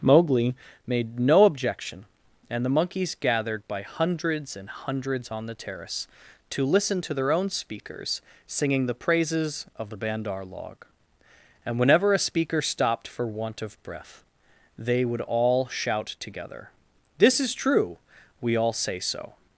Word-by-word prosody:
Mowgli 130 -4 +6 0.3
made 120 -1 -2
no 155 +11 +9
objection, 135 -10 -1 0.4
and 120 +1 -2
the - - 0
monkeys 175 +5 0
gathered 110 -2 -1
by 100 - -5
hundreds 160 - -2
and 100 0 -13
hundreds 135 0 -5
on 110 0 -7
the 115 0 -8
terrace - - -7 0.4
to 135 - -1
listen 200 +5 +3
to 155 - -4
their 135 0 0
own 185 +4 +2
speakers 110 - -5 0.3
singing 135 -3 +1
the 120 - -1
praises 160 +2 0
of 110 -2 -8
the 110 - -11
Bandar 110 -2 -4
log, 95 0 -13 0.8
and 120 0 -3
whenever 170 +11 +6
a 195 - +4
speaker 165 -3 +1
stopped 115 -5 0
for 120 - -5
want 110 0 -6
of 110 -1 -9
breath - - -13 0.6
they 120 +2 +1
would 120 0 -2
all 125 +2 +2
shout 110 -3 -2
together: - - -11 0.5
"This 255 +3 +8
is 255 -3 +1
true; 265 - +1 0.4
we 115 -1 0
all 115 0 +2
say 90 -4 -2
so." - - -4
125 Hz, 150 wpm, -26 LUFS, 115-160 Hz, 0.8 s, no